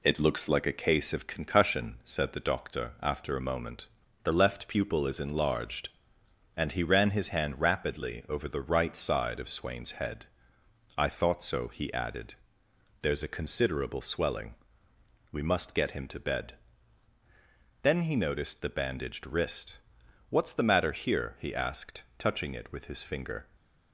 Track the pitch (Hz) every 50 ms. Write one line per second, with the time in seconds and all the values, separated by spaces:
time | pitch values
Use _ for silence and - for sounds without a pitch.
0 | - 73 71 - 76 78 73 - - - 73 71 - 76 69 - - 85 80 73
1 | 71 - - 69 - - - - 76 - - 104 101 - - 69 58 57 60 -
2 | - - - - 71 - - 78 - - 65 64 - - - 65 60 58 - -
3 | - 71 73 - - - 69 65 65 65 65 64 58 58 - - - - _ _
4 | _ _ _ _ _ 82 82 87 95 101 - - - - - 104 98 - - 78
5 | 71 67 65 73 71 71 73 78 76 71 62 58 57 53 - - - - _ _
6 | _ _ _ _ _ _ _ _ _ _ _ 80 80 76 80 92 85 78 92 98
7 | 104 104 98 104 92 - - 82 76 73 67 65 78 85 92 95 - 80 67 78
8 | 67 62 58 60 - - 76 73 73 71 - 71 65 71 80 82 85 80 - -
9 | - - 78 69 60 58 58 - 64 - - - - 62 62 60 60 - - -
10 | 65 57 57 - - - _ _ _ - _ _ _ _ _ _ _ - - -
11 | 73 71 - - 87 85 87 - - - - 65 62 60 - - 76 - - 62
12 | 60 58 57 62 55 - - _ _ _ _ _ _ _ _ _ _ _ _ _
13 | - 76 73 71 76 73 - - 78 76 - - 120 104 80 71 67 64 71 67
14 | - - - - 82 73 60 53 55 57 - _ - _ _ _ _ _ _ _
15 | _ _ _ _ _ _ - 76 73 80 90 87 - - - 82 73 69 - 73
16 | 67 62 - 73 - 73 67 60 57 - - - _ - _ _ _ _ _ _
17 | _ _ _ _ _ _ - - _ _ _ _ _ _ _ _ - 139 165 175
18 | 170 160 156 120 92 73 71 71 73 - - _ - 71 - 76 67 65 65 62
19 | 64 62 - - - 65 71 85 82 - - - - - - - _ - - -
20 | - - - - - _ - 151 175 - - - 123 110 98 90 82 78 - -
21 | - 131 107 69 58 57 - - - 71 - 62 64 64 - - - - - -
22 | - _ _ _ - 113 - - - 71 65 58 - - - 69 - - 69 -
23 | - - - 67 65 - 55 53 - _ - _ _ _ _ _ _ _